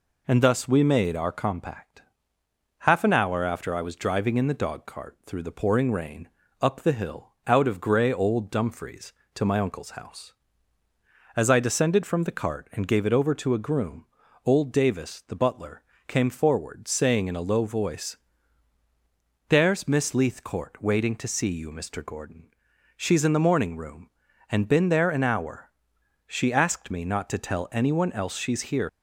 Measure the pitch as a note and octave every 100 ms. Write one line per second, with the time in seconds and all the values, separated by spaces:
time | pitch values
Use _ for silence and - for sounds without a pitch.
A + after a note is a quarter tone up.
0 | _ _ - B2 B2+ A#2+ - C3+ D3 C3+
1 | F2+ D#2+ E2+ - G#2+ F2 F2 - _ -
2 | _ _ _ _ _ _ _ _ - E3+
3 | A3 D#3 F#2+ F2+ F2 F2 - F2 F2 E2
4 | G2 F#2+ G#2+ A#2+ C3+ C#3+ E2+ D2+ - -
5 | - _ - F2+ E2 - G#2 A2+ C3+ G2
6 | D#2 D2+ E2 _ _ _ C3+ - E3+ A#2+
7 | F2 C#2+ _ _ - B2+ C3+ F2+ G#2+ G#2+
8 | A#2+ G2 G2 A#2 G#2 A2 A2+ - - -
9 | - _ _ - G#2 G2+ F#2+ - - -
10 | - - - _ _ _ _ _ _ _
11 | _ _ _ - A#2 B2 A#2+ - D#3+ G3+
12 | - E3+ E3+ - E2+ D2 - - F#2 G#2+
13 | G#2 B2 C#3+ C#3+ C#3 A#2 G#2+ D3+ F2 D#2+
14 | - _ _ _ - C#3 C#3 C#3 C3+ F2+
15 | D2+ - _ F#2 B2 - D#2 - _ _
16 | - C3+ B2+ - D#3 A#2+ D2 - - -
17 | C3+ A#2 F#2 F2 F2+ A2 A2 A2 G2 D2
18 | - - _ _ _ _ _ _ _ _
19 | _ _ _ _ _ D3+ E3+ G3 - D3
20 | - B2 C3 - - F#2+ - - G#2 G#2+
21 | A2+ A2+ A#2 - G#2+ E2+ D#2+ D#2+ - -
22 | - D2+ D2+ E2 E2 _ _ _ _ _
23 | - E3+ D#3 D3+ E3 F3 F2+ D#2+ D#2 D2+
24 | - _ _ _ _ G#2+ G#2 D3 F3+ D#3+
25 | F3 D3 C3 G#2+ D#2 - - _ _ _
26 | _ _ _ - B2+ B2 E3+ - - F2+
27 | E2+ G2+ F#2+ - - F#2 F2 A#2 C3+ D#3
28 | F3+ A2 F#2+ - - A#2+ - C#3 F2 _